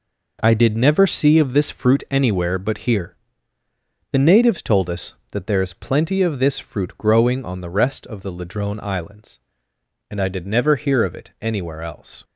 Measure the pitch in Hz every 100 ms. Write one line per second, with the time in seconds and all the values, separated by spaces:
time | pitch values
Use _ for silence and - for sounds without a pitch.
0 | _ _ _ - 113 113 117 110 131 151
1 | 196 - 147 160 139 127 147 - 123 139
2 | - 135 131 95 87 92 98 107 - 107
3 | 85 _ _ _ _ _ _ _ _ _
4 | _ 135 143 208 240 190 - 101 87 87
5 | - _ _ 101 95 101 92 - - 139
6 | 160 190 180 135 135 - - 107 90 -
7 | 107 113 120 127 110 90 87 95 131 -
8 | - 107 95 87 87 104 101 104 101 95
9 | 82 104 - - _ _ _ _ _ _
10 | _ 101 98 92 92 110 143 147 - 135
11 | 95 87 - _ 110 110 85 80 82 -
12 | - - -